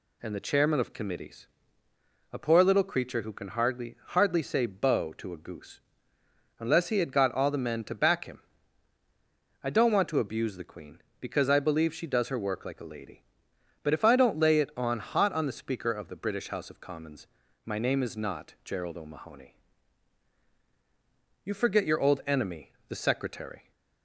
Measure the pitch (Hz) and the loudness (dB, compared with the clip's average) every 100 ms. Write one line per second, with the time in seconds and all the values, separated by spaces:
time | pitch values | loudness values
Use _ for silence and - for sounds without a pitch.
0 | _ _ 110 104 - 139 151 147 113 - | _ _ -6 -6 0 2 2 2 -2 -4
1 | 104 87 - - - _ _ _ _ _ | -6 -6 -8 -16 -20 _ _ _ _ _
2 | _ _ _ 123 - 165 185 196 190 135 | _ _ _ -8 4 6 8 4 2 -2
3 | 123 120 104 - 98 117 123 123 120 - | -2 -4 -6 -10 -8 0 0 -2 -10 -12
4 | - 180 196 165 - 139 117 95 135 110 | -2 2 2 2 0 -2 -2 0 2 2
5 | 82 78 95 82 82 82 - - _ _ | 0 -6 -10 -8 -10 -12 -12 -20 _ _
6 | _ _ _ _ _ _ 117 160 180 214 | _ _ _ _ _ _ 2 2 2 -2
7 | 156 143 131 - 139 139 123 117 110 110 | 2 2 2 2 0 0 -2 -4 -4 0
8 | 156 170 - - _ _ _ _ _ _ | 0 0 -6 -16 _ _ _ _ _ _
9 | _ _ _ _ _ _ 139 151 233 208 | _ _ _ _ _ _ -2 4 4 4
10 | 175 147 107 110 113 92 - 87 76 71 | 2 0 0 0 -2 -4 -12 -12 -16 -20
11 | _ _ 123 147 135 143 139 147 160 - | _ _ -2 0 2 2 2 2 0 -2
12 | 151 123 117 131 98 95 95 85 82 76 | -2 -2 0 -2 -2 -4 -8 -10 -12 -12
13 | 67 - _ _ _ _ _ _ 147 143 | -14 -20 _ _ _ _ _ _ -2 4
14 | 214 247 247 156 156 156 143 - 123 117 | 4 6 4 4 4 4 2 -2 -2 -2
15 | - 160 202 160 147 - - 131 117 107 | -2 0 0 0 -4 -6 -6 -2 -2 -4
16 | 92 87 113 98 - 95 - - - 85 | -8 -4 -4 -4 -6 -8 -8 -16 -12 -10
17 | 80 76 - _ _ _ - 107 123 139 | -12 -16 -20 _ _ _ -6 -2 0 0
18 | 123 107 107 80 - - - 95 87 82 | -2 -2 -4 -4 -10 -20 -6 -4 -4 -8
19 | 78 78 85 69 67 _ _ _ _ _ | -12 -14 -14 -16 -20 _ _ _ _ _
20 | _ _ _ _ _ _ _ _ _ _ | _ _ _ _ _ _ _ _ _ _
21 | _ _ _ _ 190 202 233 202 156 156 | _ _ _ _ -8 0 2 2 2 2
22 | 139 143 - 139 101 82 - _ _ - | 4 2 2 0 0 -4 -12 _ _ -2
23 | - - 98 - 76 - _ _ _ _ | 0 0 -4 -8 -12 -12 _ _ _ _